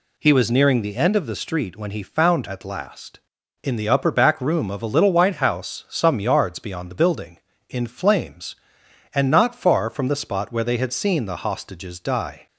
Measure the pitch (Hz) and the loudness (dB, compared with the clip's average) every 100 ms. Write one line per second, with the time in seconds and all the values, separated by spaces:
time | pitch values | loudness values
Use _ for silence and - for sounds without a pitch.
0 | _ _ 151 139 107 123 143 123 104 101 | _ _ 4 4 4 4 4 2 -2 0
1 | 160 208 135 101 - 160 101 - 104 104 | 2 2 -2 -8 -4 -4 -4 -6 -6 -6
2 | 98 - 170 165 104 98 95 95 67 - | -6 0 2 2 -2 -8 -8 -8 -8 -16
3 | - - _ _ _ _ 143 117 107 139 | -20 -20 _ _ _ _ -6 -2 0 2
4 | 165 123 131 - 131 170 101 98 110 135 | 2 4 2 2 -2 -2 -2 -4 0 2
5 | 196 170 190 151 127 90 - - - - | 4 4 2 2 -2 -2 -8 -14 -12 0
6 | 165 123 104 147 98 85 104 92 90 92 | 0 2 0 0 0 -4 -8 -8 -8 0
7 | 175 127 85 85 _ _ _ 127 120 - | 0 0 -8 -16 _ _ _ -6 -6 0
8 | 190 202 82 76 - - _ _ _ _ | 2 2 -2 -12 -16 -16 _ _ _ _
9 | _ 139 135 156 240 - 180 113 107 - | _ -2 4 4 2 0 2 2 0 -2
10 | 131 143 - 98 104 113 113 120 127 - | -2 -2 -2 -4 -2 -2 0 0 -2 -2
11 | 202 175 101 87 107 98 - 87 92 87 | 0 0 -2 -4 -4 -6 -8 -10 -10 -8
12 | - 123 82 - _ | -4 -2 -4 -10 _